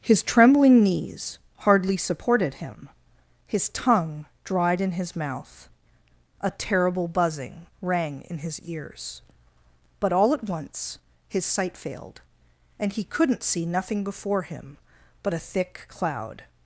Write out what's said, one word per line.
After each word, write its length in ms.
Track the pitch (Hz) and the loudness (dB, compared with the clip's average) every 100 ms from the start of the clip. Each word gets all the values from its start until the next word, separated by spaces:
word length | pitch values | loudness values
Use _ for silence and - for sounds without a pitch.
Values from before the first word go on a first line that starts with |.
His 220 | - 214 | 4 2
trembling 600 | - 233 240 285 277 247 | 4 6 8 8 8 8
knees 540 | 202 170 180 160 - - _ _ | 6 2 -4 -10 -14 -14 _ _
hardly 380 | - 196 185 | 4 4 4
supported 600 | 190 - 175 - 240 156 | -2 -2 -4 0 0 0
him, 340 | - 139 - 139 _ _ _ _ _ | -4 -14 -14 -20 _ _ _ _ _
his 240 | _ 202 - | _ -4 -4
tongue 560 | - 254 214 160 151 151 _ | -4 2 2 2 -8 -14 _
dried 380 | - 185 175 180 | -4 0 0 0
in 120 | 190 | -2
his 220 | 175 180 | -2 -6
mouth, 540 | 165 147 131 - - - _ _ _ _ _ _ _ | -6 -6 -6 -10 -20 -20 _ _ _ _ _ _ _
a 80 | 196 | -6
terrible 580 | - - 185 180 180 170 | -4 -2 2 2 0 -2
buzzing 600 | 170 170 151 131 165 170 _ | 0 0 -2 -12 -14 -20 _
rang 400 | 180 175 160 139 - | -2 -2 -2 -8 -10
in 100 | 165 | -8
his 200 | 160 151 | -8 -10
ears. 600 | - 160 147 - - - - _ _ _ _ _ _ _ | -10 -12 -12 -14 -14 -16 -20 _ _ _ _ _ _ _
But 120 | 196 | 0
all 220 | 180 220 | 4 4
at 100 | 294 | 2
once 540 | 208 165 143 - - - _ _ _ | -4 -8 -8 -12 -12 -14 _ _ _
his 180 | 185 | -6
sight 320 | - - 185 - | -2 -4 -4 -6
failed, 440 | 147 120 - - _ _ _ _ _ - | -12 -12 -16 -20 _ _ _ _ _ -6
and 120 | 202 | -6
he 120 | 208 | -4
couldn't 400 | - - 320 240 | -8 -2 0 0
see 220 | - 175 | -2 -4
nothing 380 | 165 175 - 208 | -2 -4 -4 -4
before 380 | 196 - 202 202 | -4 -8 -4 -4
him 380 | - 151 135 143 _ _ - _ | -4 -12 -14 -20 _ _ -20 _
but 140 | 202 | -6
a 40 | 165 | -6
thick 460 | - 190 180 - - | -4 -4 -4 -8 -20
cloud. 560 | - 170 131 107 98 - _ | -6 -4 -4 -10 -14 -20 _